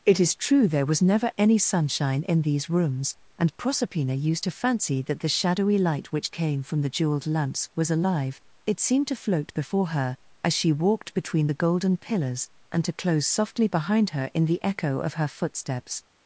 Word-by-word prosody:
It 195 -3 +6
is 175 -3 +4
true 280 -6 +4
there 145 -5 0
was 155 +3 +2
never 215 +6 +4
any 215 +2 +5
sunshine 145 -7 +1
in 170 -3 +2
these 150 +1 -1
rooms, 140 -6 0 0.2
and 165 -3 +1
Proserpina 190 - -1
used 160 +6 -1
to 185 - -1
fancy 215 - 0
that 145 +1 -4
the 160 - -3
shadowy 195 +6 +2
light 165 -6 -1
which 150 - -2
came 150 -5 -2
from 145 +2 -2
the 140 - -1
jeweled 150 0 -1
lamps 155 -3 -1
was 165 0 0
alive: 160 -5 0 0.2
it 210 - -1
seemed 275 +3 +2
to 275 - -3
float 175 -10 -2
before 185 +6 -1
her 135 -5 -2 0.2
as 170 - +2
she 165 0 +3
walked 185 +9 0
between 160 -5 0
the 150 -2 -2
golden 180 +3 +2
pillars, 140 - -3 0.2
and 165 -1 0
to 175 - -2
close 155 -4 0
softly 215 +4 +2
behind 200 +3 +1
her 135 -3 -3
in 165 0 +3
the 170 +2 -1
echo 160 -8 -1
of 160 - -4
her 155 -2 0
footsteps. 140 -5 -5
165 Hz, 195 wpm, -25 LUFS, 145-190 Hz, 0.2 s, It